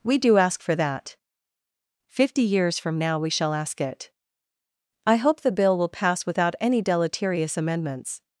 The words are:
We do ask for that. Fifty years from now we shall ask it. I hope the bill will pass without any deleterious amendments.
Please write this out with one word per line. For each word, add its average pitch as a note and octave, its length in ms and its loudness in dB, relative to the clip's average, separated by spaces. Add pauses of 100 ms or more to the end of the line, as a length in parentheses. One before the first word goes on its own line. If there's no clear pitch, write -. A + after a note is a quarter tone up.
We B3+ 140 2
do A#3 200 4
ask F3+ 240 2
for E3 140 -2
that. D3 400 -4 (920)
Fifty C4+ 340 0
years F#3+ 380 0
from D#3+ 180 -4
now D#3+ 220 -2
we D#3+ 100 -4
shall D#3 240 -2
ask D3+ 260 -6
it. - 320 -6 (920)
I A3 100 4
hope C#4 260 0
the C4 100 2
bill F#3+ 260 2
will F3 120 0
pass F3+ 360 -2
without F3 340 0
any A#3+ 220 0
deleterious E3+ 760 -2
amendments. D#3+ 640 -6 (180)